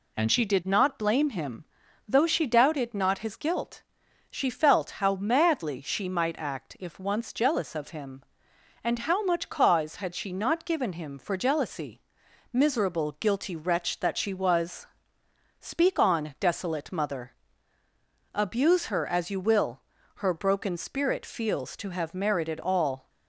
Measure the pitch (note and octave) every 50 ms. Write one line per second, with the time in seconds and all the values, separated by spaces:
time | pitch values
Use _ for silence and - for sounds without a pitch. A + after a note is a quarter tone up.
0 | _ _ _ - A3 A2 - - A#3 G3 G#3 F#3 E3+ F#3+ G3 G3+ B3+ C#4+ - _
1 | G#3+ G#3 A3+ C4+ D#4 C#4+ A3+ F#3 D3+ C3+ A2+ A2+ - _ _ _ _ _ _ _
2 | _ - G#3 C4+ E4 D#4+ - - D#4+ A#3 A#3+ A#3 B3+ D4+ D#4 D4 A#3+ A3+ - G3
3 | G3 F#3 F#3+ - - A3 - _ - D4+ F4+ - D3 _ - - _ _ _ _
4 | _ _ _ _ _ _ - - - C4 - - - D4 A3+ E3 D3 - - -
5 | G3 G3 G3+ F#3 G3 G#3+ A#3+ C#4 D#4+ A#3 - - - D3+ C#3 B2+ C#3 - - -
6 | G3 F3+ F#3 F3 E3 E3+ E3 - D#3+ D3 C3+ C3 _ _ - - F#3+ E3+ - -
7 | F#3 G3 G3+ A3+ A3 - - - A3 C4+ E4+ B3 D#3 - - D#3 C#3+ - - D#3
8 | C#3+ C3+ C3 C3+ _ _ _ _ _ _ _ _ _ _ _ _ - A#3 A#3+ A3+
9 | - D4+ F4 G#4 G#4 F#4 F4 E4+ - _ - - C4 G#3 F3 E3 D#3 D#3 - -
10 | G3+ F3+ F3 - - G3 F3+ F#3+ G#3 B3 D#4+ E4 - - E4 D4 C4+ G3+ E3 E3+
11 | E3 C#3+ C#3 C#3 - - G3 F#3 A#3+ B3+ D4 D#4+ B3 - - - D3+ B2 G#2 _
12 | _ _ _ _ _ _ - _ _ _ - B3 C#4+ D4+ - A#3+ G3+ F#3 E3+ E3+
13 | D3+ D3+ - _ - G#3+ G3+ G3 - - F3 D#3+ D3+ F3+ E3+ F3+ - - - _
14 | - E3+ - - - G#3 F#3+ F3+ F#3+ F#3 F3 E3+ E3+ F3 - - - _ _ _
15 | _ _ _ _ _ _ _ _ _ _ _ _ - - - - E4 F#4+ F#4 -
16 | A#3 F#3+ F3 D#3+ D3+ D3+ - _ - F3+ D#3+ - - E3+ D#3+ D3+ - - F#3+ E3+
17 | D3+ C#3+ C#3+ B2+ B2 B2 _ _ _ _ _ _ _ _ _ _ _ _ _ _
18 | _ _ _ _ _ _ - - G#3 F3+ - A#3 C4+ D#4+ F4+ F4 - - A3 F3
19 | D3 - F3 F3+ E3 - G3+ F#3+ F3+ G#3+ A3 G#3+ D#3 B2 B2 - _ _ _ _
20 | _ _ _ - - F#3+ E3+ - - G3 G3 G3 - G3 F3 E3+ - - - C4+
21 | C#4+ C4 E3 - - - - - A3+ A3 F#3 C#3+ C3 - - - - G3 E3+ F#3
22 | E3 D#3+ - F3+ G3 G#3+ G#3 F3 D#3+ D#3+ D#3+ - - F#3 F#3+ F3+ D#3+ C#3 C3 C3+
23 | _ _ _ _ _